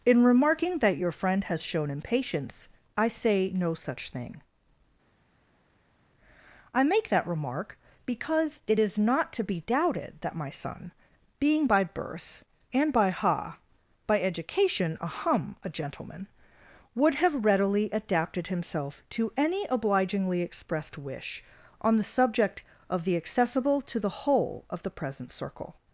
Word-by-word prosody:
In 245 Hz, 0 st, +8 dB
remarking 315 Hz, +8 st, +5 dB
that 210 Hz, -7 st, +4 dB
your 175 Hz, -1 st, -1 dB
friend 190 Hz, +3 st, 0 dB
has 170 Hz, -4 st, -3 dB
shown 155 Hz, -4 st, -2 dB
impatience, 155 Hz, -, -3 dB, 0.3 s
I 215 Hz, +2 st, +4 dB
say 210 Hz, -4 st, +1 dB
no 175 Hz, -3 st, 0 dB
such -, -, -6 dB
thing. -, -, -10 dB, 2.3 s
I 260 Hz, -, +4 dB
make 415 Hz, +10 st, +3 dB
that -, -, +2 dB
remark, 160 Hz, +1 st, -5 dB, 0.3 s
because 300 Hz, +5 st, -1 dB
it 220 Hz, 0 st, +4 dB
is 215 Hz, -1 st, +2 dB
not 230 Hz, +5 st, +2 dB
to 230 Hz, -, -1 dB
be 190 Hz, -4 st, -4 dB
doubted 270 Hz, -, 0 dB
that -, -, -5 dB
my -, -, -5 dB
son, -, -, -8 dB, 0.5 s
being 300 Hz, 0 st, +4 dB
by 200 Hz, -5 st, +5 dB
birth 175 Hz, -, -9 dB, 0.3 s
and 285 Hz, +3 st, +2 dB
by 210 Hz, -5 st, +5 dB
ha 185 Hz, -, -1 dB, 0.5 s
by 210 Hz, -2 st, +3 dB
education 185 Hz, -, 0 dB
a 170 Hz, -, -3 dB
hum 205 Hz, -, -1 dB
a 190 Hz, -, -5 dB
gentleman, 160 Hz, +5 st, -8 dB, 0.7 s
would 290 Hz, +4 st, +4 dB
have 300 Hz, -7 st, +2 dB
readily 205 Hz, 0 st, +3 dB
adapted 180 Hz, -5 st, -1 dB
himself 165 Hz, -6 st, -4 dB
to 225 Hz, -1 st, -2 dB
any 330 Hz, +9 st, +1 dB
obligingly 195 Hz, -6 st, +1 dB
expressed 160 Hz, -2 st, -6 dB
wish 140 Hz, -3 st, -8 dB, 0.4 s
on 225 Hz, 0 st, +4 dB
the 210 Hz, -, +2 dB
subject 235 Hz, -3 st, +2 dB, 0.3 s
of 180 Hz, -2 st, -2 dB
the 185 Hz, -2 st, +1 dB
accessible 250 Hz, -, +2 dB
to 235 Hz, -2 st, -4 dB
the 205 Hz, -3 st, -2 dB
whole 280 Hz, -3 st, +1 dB
of -, -, -7 dB
the 195 Hz, -, -4 dB
present 135 Hz, -2 st, -8 dB
circle. -, -, -8 dB
210 Hz, 145 wpm, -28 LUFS, 175-255 Hz, 2.3 s, In